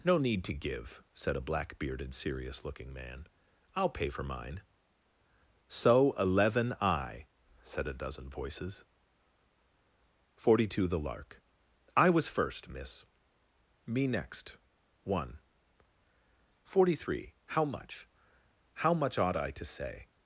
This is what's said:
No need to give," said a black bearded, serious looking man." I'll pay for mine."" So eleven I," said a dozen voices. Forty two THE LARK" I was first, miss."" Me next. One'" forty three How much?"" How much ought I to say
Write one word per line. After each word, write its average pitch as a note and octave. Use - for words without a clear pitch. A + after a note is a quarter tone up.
No F3
need A#2
to -
give," C2
said -
a C2+
black D2+
bearded, C2
serious B1+
looking C2
man." B1+
I'll F#3+
pay D#2
for -
mine."" C2+
So C3
eleven G#2+
I," C#2+
said -
a C#2
dozen C2+
voices. C#2+
Forty A2+
two F#2+
THE F2
LARK" -
I D#3+
was E3
first, -
miss."" -
Me C3
next. -
One'" D2
forty F#3
three -
How D#3
much?"" -
How D#3+
much D3
ought F2+
I C#2+
to -
say -